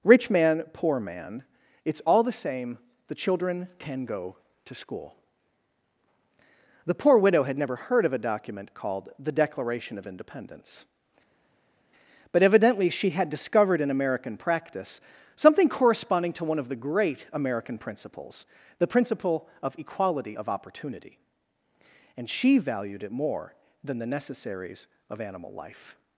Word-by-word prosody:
Rich 240 Hz, +3 st, +8 dB
man, 160 Hz, -3 st, +4 dB
poor 155 Hz, -6 st, 0 dB
man, 90 Hz, -6 st, -11 dB, 0.4 s
it's 155 Hz, -1 st, -4 dB
all 215 Hz, +8 st, +6 dB
the 250 Hz, -, -2 dB
same: 125 Hz, -, -7 dB, 0.3 s
the -, -, -7 dB
children 180 Hz, -1 st, -2 dB
can 130 Hz, -3 st, -8 dB
go 90 Hz, -5 st, -8 dB, 0.3 s
to -, -, -16 dB
school." -, -, -12 dB, 1.7 s
The 175 Hz, -, -1 dB
poor 285 Hz, -4 st, +7 dB
widow 195 Hz, -9 st, +5 dB
had 135 Hz, 0 st, -4 dB
never 140 Hz, -4 st, -2 dB
heard 240 Hz, -, +1 dB
of -, -, +1 dB
a 130 Hz, -, -1 dB
document 105 Hz, -3 st, -7 dB
called 95 Hz, -1 st, -7 dB
the 150 Hz, +3 st, -5 dB
Declaration 125 Hz, -8 st, -2 dB
of 100 Hz, -, -13 dB
Independence, 95 Hz, -2 st, -15 dB, 1.5 s
but 175 Hz, -, +4 dB
evidently 210 Hz, -2 st, +6 dB
she 195 Hz, -, 0 dB
had 185 Hz, -4 st, -1 dB
discovered 185 Hz, +3 st, +3 dB
in 140 Hz, -2 st, 0 dB
American 130 Hz, -4 st, -2 dB
practice 165 Hz, +3 st, -4 dB, 0.4 s
something 310 Hz, +3 st, +7 dB
corresponding 205 Hz, -10 st, +2 dB
to 170 Hz, -, -7 dB
one 160 Hz, -1 st, -1 dB
of 135 Hz, -4 st, -5 dB
the 130 Hz, -4 st, -8 dB
great 150 Hz, 0 st, -1 dB
American 125 Hz, -5 st, -4 dB
principles, -, -, -13 dB, 0.3 s
the 175 Hz, -, +2 dB
principle 220 Hz, -9 st, 0 dB
of 135 Hz, -1 st, -5 dB
equality 155 Hz, -, -3 dB
of -, -, -11 dB
opportunity, -, -, -9 dB, 1.0 s
and 120 Hz, -2 st, -10 dB
she 265 Hz, +2 st, +5 dB
valued 100 Hz, -, -6 dB
it -, -, -10 dB
more -, -, -5 dB, 0.3 s
than 140 Hz, -4 st, -6 dB
the 115 Hz, +3 st, -5 dB
necessaries 125 Hz, -10 st, -9 dB, 0.2 s
of -, -, -11 dB
animal -, -, -11 dB
life. -, -, -17 dB
155 Hz, 140 wpm, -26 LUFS, 125-190 Hz, 1.7 s, Rich